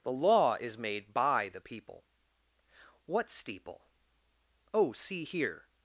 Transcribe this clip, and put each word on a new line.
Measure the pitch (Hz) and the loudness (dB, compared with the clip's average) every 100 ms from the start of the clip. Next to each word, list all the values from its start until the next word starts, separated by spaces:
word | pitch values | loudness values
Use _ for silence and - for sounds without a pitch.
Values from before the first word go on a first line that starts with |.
The | 127 | -4
law | 131 175 220 143 | 0 6 6 6
is | 107 120 110 | 2 -4 -6
made | 110 104 101 | -4 -4 -4
by | 110 135 127 101 | 2 4 4 0
the | 92 | -8
people."" | - 113 - 85 _ _ _ _ _ _ _ - - _ - | -14 -14 -14 -20 _ _ _ _ _ _ _ -20 -20 _ -2
What | 202 - | -2 -2
steeple?"" | - - 98 - - _ _ _ _ _ _ _ _ _ | -10 -12 -12 -14 -18 _ _ _ _ _ _ _ _ _
Oh, | 214 165 | 2 2
see | 110 - 185 | 0 -10 -8
here. | 156 180 120 80 - _ | -6 -2 -2 -4 -20 _